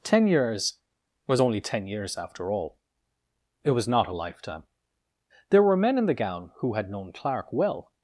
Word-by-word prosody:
Ten 215 0 +5
years 120 - +1 0.5
was 130 -1 +3
only 115 -6 +3
ten 105 -4 -4
years 100 -2 -6
after - - -8
all. - - -4 0.9
It 145 - +3
was 120 -3 +1
not 120 -5 +3
a 90 - -8
lifetime. 85 0 -9 0.9
There 200 +1 +8
were 195 -1 +6
men 235 +7 +3
in 235 - +3
the 155 - +3
gown 90 -7 -5
who 125 -3 -2
had 105 -3 -4
known 95 -3 -10
Clark - - -4
well. - - -1
115 Hz, 180 wpm, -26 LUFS, 100-155 Hz, 0.9 s, There